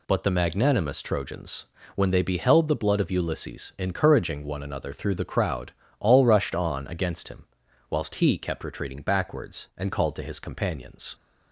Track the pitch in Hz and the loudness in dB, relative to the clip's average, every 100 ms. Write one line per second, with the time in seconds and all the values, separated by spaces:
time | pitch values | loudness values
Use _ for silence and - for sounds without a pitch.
0 | - 95 101 90 87 87 135 123 73 69 | 0 0 2 2 2 2 2 2 0 -4
1 | - 73 71 50 50 - - _ - - | -4 -4 -4 -10 -8 -10 -12 _ -12 0
2 | 95 92 90 90 120 160 151 139 104 101 | 2 4 2 0 4 4 4 0 2 2
3 | 92 92 85 78 - 57 - - 92 - | 2 0 0 -2 -6 -10 -12 -6 -6 2
4 | 151 139 87 73 73 73 71 69 69 69 | 4 4 2 -6 -6 -6 -6 -8 -8 -4
5 | 101 90 90 - 98 65 60 _ _ _ | -2 -2 -2 0 0 -2 -8 _ _ _
6 | 107 131 123 107 - 87 85 69 69 80 | 6 6 8 4 4 -2 0 -2 -6 -4
7 | 90 82 - 57 - _ _ _ _ 76 | -2 -4 -10 -14 -18 _ _ _ _ -2
8 | 73 - 165 90 - 76 78 - 69 69 | -2 0 0 2 -4 -6 -8 -6 -8 -4
9 | 71 98 92 65 50 - - - 95 - | 0 0 -2 -8 -10 -12 -12 -6 -4 0
10 | 80 76 73 80 - - 95 78 60 - | 0 -2 -8 -8 -8 -4 -4 -4 -10 -12
11 | - - _ _ _ | -12 -12 _ _ _